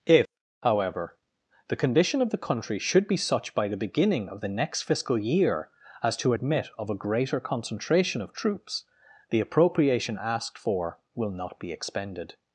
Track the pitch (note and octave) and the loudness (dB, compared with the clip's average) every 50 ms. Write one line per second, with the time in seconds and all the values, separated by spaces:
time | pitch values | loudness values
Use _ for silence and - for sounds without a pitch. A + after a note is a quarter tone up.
0 | _ - E3 C#3+ A#2 - _ _ _ _ _ _ - B2 A2 G#2 G2 F#2 F2 F2+ | _ 8 8 8 8 4 _ _ _ _ _ _ 2 2 4 4 2 0 -2 -4
1 | E2+ - - _ _ _ _ _ _ _ _ _ _ - - - - C3 A#2 D3+ | -6 -6 -8 _ _ _ _ _ _ _ _ _ _ -6 -2 0 0 2 4 4
2 | F3+ - - C4+ B3+ A3 - - - - C#3 A#2 - - G#2+ F#2+ - - - F#3+ | 2 4 2 0 0 0 -2 -6 -2 -4 -4 -4 -2 -4 -6 -4 -4 2 2 2
3 | G3+ - G2+ E2+ - - - G#2+ - - _ A2 G#2+ G2+ G#2 G2 A2 G2 - D3 | 2 2 -2 -2 0 0 0 0 -2 -2 _ -2 -2 0 -2 -4 -4 -2 0 2
4 | F3+ G#3+ F#3 B2 G2 - F#2+ G#2+ - G2+ G2 G#2+ C#3+ - - - - - D#3+ - | 2 2 2 0 -2 -6 -8 -6 -6 -4 -2 -2 -4 -4 -4 -10 -2 -2 -2 -2
5 | - - B2+ A2 G#2 A2+ D3+ F#3+ F#3 B2+ F2 D#2 D#2 _ _ _ - - - - | 0 0 0 0 2 0 2 2 2 2 2 -2 -4 _ _ _ -20 -20 -10 -2
6 | - A#2 A2 - - C3 A#2+ A2 B2 C#3 D#3+ C3+ - - - - G#2+ G2 G#2 F#2+ | -2 -2 -2 0 0 0 0 2 0 0 0 -2 -2 -6 -8 -8 -6 -6 -6 -4
7 | - G#2 G#2+ A#2 C3 C3+ - C3 - - C3+ A#2+ A2+ - A2+ G2 - - D#3 F3+ | -2 -2 0 0 0 0 -2 -4 -2 -4 -4 -4 -4 -6 -8 -8 -2 0 2 2
8 | F#3 - - - F#2+ - _ - - A3 G#3 - _ - - - - _ _ _ | 2 0 -4 -6 -6 -8 _ -4 -2 -2 -2 -4 _ -10 -10 -10 -10 _ _ _
9 | _ - - - _ _ - A2+ G#2 - - D3+ E3 F3 - - D3+ C#3 B2+ A2+ | _ -20 -20 -20 _ _ 0 0 0 2 4 4 4 4 4 4 4 4 4 2
10 | - - A2 F#2+ G2+ A2+ A#2 A2+ - - _ - - A#2 G2+ F#2 E2+ E2+ - _ | 0 -4 -6 -4 -4 -4 -4 -4 -6 -8 _ -6 -4 -2 -2 0 -2 -4 -6 _
11 | _ _ _ A#2+ A2+ G#2 F#2 F2+ F2+ F2 - _ - F2 D#2+ - - - - G2+ | _ _ _ -4 -4 -4 -4 -6 -8 -8 -8 _ -10 -10 -8 -8 -10 -8 -6 -6
12 | G2 G2+ F#2 F2 E2 D#2 - _ _ _ | -6 -6 -8 -10 -10 -12 -14 _ _ _